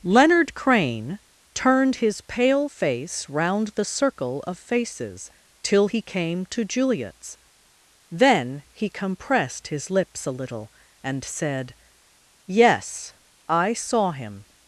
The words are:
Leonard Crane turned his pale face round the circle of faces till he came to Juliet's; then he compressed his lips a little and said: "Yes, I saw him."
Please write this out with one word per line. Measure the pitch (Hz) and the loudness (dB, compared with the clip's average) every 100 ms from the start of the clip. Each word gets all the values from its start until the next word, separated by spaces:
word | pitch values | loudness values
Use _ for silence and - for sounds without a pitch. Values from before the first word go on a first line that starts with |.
Leonard | 175 226 311 339 320 | 6 6 8 6 2
Crane | - 269 240 143 113 113 196 _ _ _ | 0 2 4 2 -2 -8 -10 _ _ _
turned | - 262 262 269 254 | 0 4 4 4 2
his | 220 196 | 0 -2
pale | - - 254 277 285 | -10 0 2 2 -2
face | - 160 120 151 - - | -2 -2 -2 -6 -10 -6
round | 143 170 202 214 | -2 0 0 -2
the | - | -4
circle | 208 - 277 - 127 139 - | -4 0 -2 -2 -6 -4 -8
of | 180 | -12
faces | - 240 233 - 110 92 - _ _ _ | -4 -2 -2 -8 -10 -10 -18 _ _ _
till | - 202 202 | 2 4 4
he | 226 | 0
came | - 190 165 175 185 | -4 -4 -4 -4 -4
to | - 214 | -6 -4
Juliet's; | 254 262 196 104 - - - _ _ _ _ _ _ _ | -2 -2 -2 -6 -12 -20 -20 _ _ _ _ _ _ _
then | 170 269 196 123 139 - | 2 4 4 0 -8 -14
he | - 214 | -6 -6
compressed | - 196 185 - 262 131 - - | -4 -6 -6 0 0 0 -8 -8
his | 151 - | -8 -2
lips | 190 175 - 151 | -2 -2 -6 -8
a | |
little | 131 131 117 107 _ _ _ | -6 -8 -10 -12 _ _ _
and | 135 135 | -6 -6
said: | - - 156 135 131 - _ _ _ _ _ _ - | -8 -6 -4 -4 -8 -14 _ _ _ _ _ _ -2
"Yes, | 190 233 123 - - - _ _ _ - | 6 6 6 -4 -14 -16 _ _ _ -2
I | 165 190 | 0 2
saw | 233 - 233 190 | -2 -2 0 0
him." | 139 113 101 104 _ | -2 -10 -12 -18 _